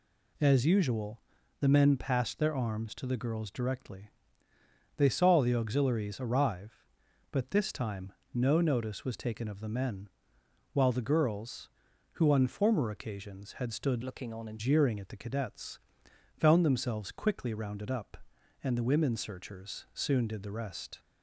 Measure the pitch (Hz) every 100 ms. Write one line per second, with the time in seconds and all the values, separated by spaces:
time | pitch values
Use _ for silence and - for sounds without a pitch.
0 | _ _ _ _ 147 135 131 196 139 113
1 | 104 110 _ _ _ _ 135 143 143 135
2 | - 123 120 - 156 147 117 110 113 -
3 | 127 127 120 110 107 - 123 131 - 95
4 | 104 _ _ _ _ _ _ _ _ -
5 | 143 - 180 170 123 120 113 131 139 113
6 | 104 104 123 123 135 90 104 _ _ _
7 | _ _ _ 135 - 202 202 - 113 98
8 | 95 _ _ 123 131 156 165 127 110 101
9 | 135 - 123 110 110 101 107 117 131 98
10 | 104 _ _ _ _ _ _ 143 131 120
11 | 113 160 131 104 113 - - _ _ _
12 | _ - 151 143 127 - 214 202 117 104
13 | 113 101 101 95 101 - 123 - 139 123
14 | 127 - 120 113 113 110 117 151 135 104
15 | 95 95 117 139 117 - - - _ _
16 | - _ _ _ 156 170 160 123 123 107
17 | 98 - 110 - 117 107 104 104 104 127
18 | - - - _ _ _ 131 120 117 147
19 | 151 113 - 92 - 95 98 - - -
20 | - 135 113 107 101 107 107 - - -
21 | _ _